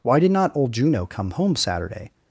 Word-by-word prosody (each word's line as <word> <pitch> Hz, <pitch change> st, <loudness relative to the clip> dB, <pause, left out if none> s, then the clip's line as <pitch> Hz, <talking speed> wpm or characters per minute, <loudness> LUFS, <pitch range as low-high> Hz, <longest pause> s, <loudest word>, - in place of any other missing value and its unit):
Why 145 Hz, -, +4 dB
did 185 Hz, +3 st, +4 dB
not 190 Hz, -4 st, +1 dB
old 135 Hz, -4 st, 0 dB
Juno 130 Hz, -, 0 dB
come 95 Hz, +1 st, -7 dB
home 180 Hz, -, 0 dB
Saturday 90 Hz, -8 st, -4 dB
145 Hz, 210 wpm, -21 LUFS, -, -, Why